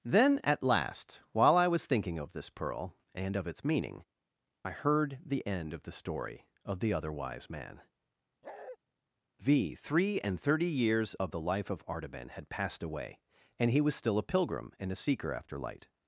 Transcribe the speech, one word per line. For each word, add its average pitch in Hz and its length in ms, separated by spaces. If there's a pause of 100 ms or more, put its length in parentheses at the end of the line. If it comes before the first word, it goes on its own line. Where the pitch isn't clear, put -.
Then, 247 400
at - 200
last, 107 560 (120)
while 127 240
I 175 120
was 170 180
thinking 92 320
of 73 160
this 76 160
pearl, 76 460 (180)
and 95 220
of 92 100
its 82 180
meaning, 80 400 (640)
I 95 60
heard 147 520
the 135 220
end 85 280
of 80 100
the 92 80
story 60 560 (180)
of 95 140
the 110 120
Other 78 200
Wise 67 400
Man. 69 300 (1600)
V 104 340
Three 190 460
and 95 180
thirty 156 300
years 113 460
of 92 200
the 85 80
life 92 300
of 92 180
Artaban 71 400
had - 220
passed - 340
away, 71 360 (380)
and 120 120
he 131 100
was 147 160
still 104 220
a 104 60
pilgrim 90 540
and 95 140
a 92 40
seeker 95 360
after 64 260
light. 58 300 (200)